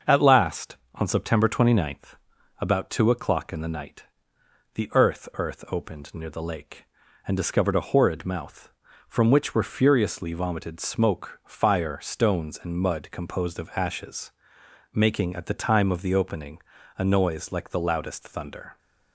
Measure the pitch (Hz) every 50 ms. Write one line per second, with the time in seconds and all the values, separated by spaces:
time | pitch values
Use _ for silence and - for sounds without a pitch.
0 | _ - 143 143 151 139 131 120 90 80 - - - _ - _ _ _ - -
1 | 104 90 - 98 - - 117 107 107 110 - - 123 120 120 104 80 71 71 _
2 | - - - _ _ _ _ _ _ _ _ _ 90 90 98 95 - _ - -
3 | 113 110 123 - - - 90 80 - - - 80 80 82 80 76 71 73 _ -
4 | - _ _ _ _ _ _ _ _ _ _ _ _ _ _ - 110 - - 135
5 | 120 95 - - - - - - 87 80 76 - - - 92 87 - - 80 76
6 | 73 - - 82 80 80 76 82 82 82 82 76 - _ - - _ _ _ _
7 | _ _ _ _ _ - 98 92 92 - - - 92 98 92 92 - - - 139
8 | 127 92 82 78 - 92 92 85 71 - _ - - - _ _ _ _ - _
9 | _ _ - - 113 113 131 147 - - - 113 101 - - - - 139 143 127
10 | 107 95 - - 95 85 85 85 92 90 85 82 - 85 82 82 - - - -
11 | 113 110 92 - - - - _ _ - - - - 107 101 90 82 78 71 -
12 | - - - - 117 107 98 87 78 78 73 - - 87 85 87 92 92 85 80
13 | - - - - 87 82 - 92 90 87 85 - 85 - - 95 92 87 - -
14 | - - - - - - _ _ _ _ _ - - - - _ _ _ _ 104
15 | 107 110 107 - 90 87 87 90 87 - 104 - - - 113 107 101 95 92 85
16 | 92 92 95 95 92 - - 80 73 71 78 - _ _ _ - - - _ -
17 | 98 95 98 98 95 87 80 76 - - 92 87 - - - 87 85 85 82 80
18 | - - - - _ - - - 73 73 67 - - - - _ _ _ _ _
19 | _ _